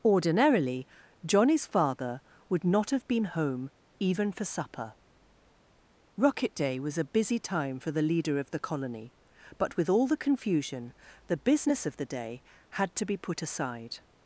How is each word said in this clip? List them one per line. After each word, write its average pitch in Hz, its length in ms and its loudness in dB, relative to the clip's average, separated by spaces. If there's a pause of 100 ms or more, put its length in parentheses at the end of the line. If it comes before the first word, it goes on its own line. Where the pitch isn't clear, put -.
Ordinarily 175 840 4 (360)
Johnny's 220 440 4
father 131 540 0 (280)
would 175 140 0
not 202 260 2
have 269 180 -2
been 233 180 0
home 139 440 -4 (300)
even 190 320 0
for 190 140 -10
supper. 120 500 -6 (1200)
Rocket 269 380 2
day 131 240 -2
was 143 180 -4
a 165 60 0
busy 220 340 0
time 139 420 -4
for 160 120 -6
the 151 100 0
leader 156 380 0
of 139 100 -6
the - 100 -6
colony. 123 540 -6 (440)
But - 200 -2
with 170 120 2
all 226 180 4
the 302 100 2
confusion, 147 760 -2 (340)
the 170 100 0
business 285 480 2
of - 120 -4
the 139 80 -4
day 120 360 -8 (300)
had 196 240 -2
to 214 100 -2
be 196 120 -2
put - 240 -6
aside. 120 580 -6 (260)